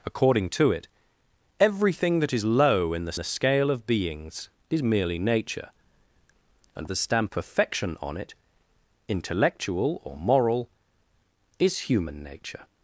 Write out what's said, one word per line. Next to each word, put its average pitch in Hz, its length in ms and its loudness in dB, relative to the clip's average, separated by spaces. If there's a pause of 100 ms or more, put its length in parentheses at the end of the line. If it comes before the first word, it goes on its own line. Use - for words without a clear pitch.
According 117 460 2
to 143 200 2
it, 82 160 -4 (720)
everything 190 600 2
that 147 140 0
is 110 100 0
low 110 500 4
in 85 120 -4
the 85 120 -6
the 85 120 -6
scale 139 420 0
of 127 160 -4
beings 80 640 -4 (200)
is 160 120 0
merely 98 360 2
nature, 113 520 -2 (1040)
and - 120 -10
the 95 100 -6
stamp 113 360 0
perfection - 720 -2
on 73 160 -6
it, - 160 -12 (760)
intellectual 101 960 -2
or 71 140 -12
moral, 117 500 2 (920)
is 185 200 2
human 76 440 -2
nature. - 400 -14 (200)